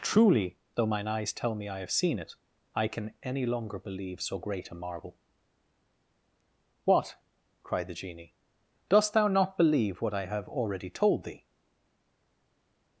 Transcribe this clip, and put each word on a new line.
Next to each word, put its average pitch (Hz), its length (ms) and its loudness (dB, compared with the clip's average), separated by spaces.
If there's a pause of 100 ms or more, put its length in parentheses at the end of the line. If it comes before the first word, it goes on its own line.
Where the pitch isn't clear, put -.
Truly, 139 560 4 (180)
though 117 100 2
mine 104 220 0
eyes 107 240 -2
tell 117 240 -2
me 104 140 -6
I 98 100 -6
have 92 120 -6
seen 151 280 0
it, - 160 -10 (400)
I 110 120 0
can 107 260 -6 (100)
any 131 220 -2
longer 113 340 -4
believe 95 420 -6
so - 180 -4
great 95 320 -6
a - 40 -12
marvel." 87 440 -10 (1700)
"What?" 185 320 2 (460)
cried 90 260 -4
the 90 60 -8
Genie, 85 400 -12 (540)
"dost 208 260 4
thou 214 140 4
not 190 300 0
believe 139 440 2
what 104 120 -2
I 98 120 -2
have 101 220 -4
already 101 420 -4
told 175 340 2
thee?" 78 220 -12 (1500)